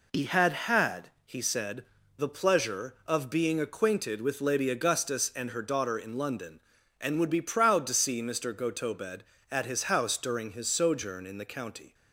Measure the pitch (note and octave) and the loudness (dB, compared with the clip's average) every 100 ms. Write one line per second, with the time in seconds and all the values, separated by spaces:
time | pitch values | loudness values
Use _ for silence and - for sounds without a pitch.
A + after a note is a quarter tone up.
0 | _ - C3+ F#3 F3 D3+ - A#3 C3+ F2+ | _ -2 2 6 6 4 2 4 4 -2
1 | - _ _ B2+ - A#2+ G#2 A2+ - _ | -14 _ _ -4 -2 -2 -4 -8 -12 _
2 | _ - C#3+ - F#3 F3+ A#2 F#2+ B2+ - | _ -4 -4 2 4 4 2 -4 -8 -14
3 | - D#3+ C3 D#3+ D#3+ D#3+ D3 - A3 G#3 | -2 -2 0 0 2 2 -2 2 2 2
4 | - G#2+ B2 C#3+ C#3+ C#3+ C3 A#2+ E3+ D#3+ | -2 -2 -2 0 0 2 0 2 2 2
5 | - C3 - C3+ B2 A#2 A2 C#3 B2 A2+ | 0 -2 -2 -4 -6 -6 -2 0 0 -2
6 | A2 A#2+ C#3+ A2+ E2+ D#2+ _ _ _ _ | -4 -4 -2 -4 -8 -14 _ _ _ _
7 | C3+ D3+ E3 E3 - A3+ A3+ F#3+ B2+ A#2+ | -2 0 2 0 0 4 4 4 2 0
8 | - A#2+ A#2 A#2 B2 G#2+ B2 - A#2 G2 | 0 0 -2 -4 -6 -4 -4 -2 -4 -4
9 | F#2+ F#2 - _ _ C3+ A#2+ B2 - F#3 | -8 -10 -16 _ _ -4 -2 -4 2 2
10 | A2+ - C3 A#2+ A2 A#2 A2+ - E3+ D3 | 2 -2 -2 -4 -4 -6 -2 2 2 2
11 | G#2 F#2 F#2 G2 G#2 C#3 A#2 - C#2 _ | -4 -8 -10 -10 -10 -8 -10 -10 -20 _
12 | _ | _